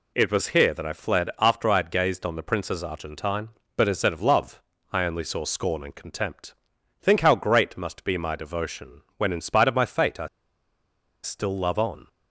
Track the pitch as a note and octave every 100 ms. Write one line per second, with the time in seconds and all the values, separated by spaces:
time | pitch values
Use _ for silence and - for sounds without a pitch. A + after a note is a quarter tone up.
0 | _ - G2+ G2+ - - F#2+ D#2 D#2 D#2
1 | - F#2+ F2 - A2+ - A2+ G2 E2 F#2
2 | F#2 F#2 F2 D#2+ - G#2+ - F2+ E2 D#2
3 | D2+ D2+ G2+ G2+ A2 _ _ - G#2 F#2
4 | G#2+ D#2+ A2 C3 - - _ _ _ F#2+
5 | F2+ E2 D#2+ F2 D2+ - F#2+ D#2+ C#2+ -
6 | E2+ - G2+ - - _ _ _ _ _
7 | - G#3 D#3+ A2 G#2 A#2 G2+ - E2+ -
8 | - F2+ E2 D#2 D#2+ E2+ E2 - C2+ B1
9 | _ _ G2+ E2+ - A2 B2 B2 B2 -
10 | C3+ - D#2+ _ _ _ _ _ _ _
11 | _ _ - - G2+ G2 F2+ F2+ A2 -
12 | - _ _